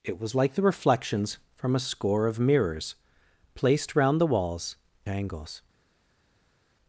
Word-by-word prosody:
It - - -6
was 110 -1 -6
like 130 +1 +2
the 195 - 0
reflections 115 - +1 0.2
from 130 0 -1
a - - +2
score 105 -5 -1
of 115 0 -2
mirrors 120 - +2 0.6
placed 145 +4 +1
round 145 +1 +4
the 170 - +4
walls 90 - -2 0.3
angles. 95 -5 -7
115 Hz, 130 wpm, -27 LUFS, 100-135 Hz, 0.6 s, round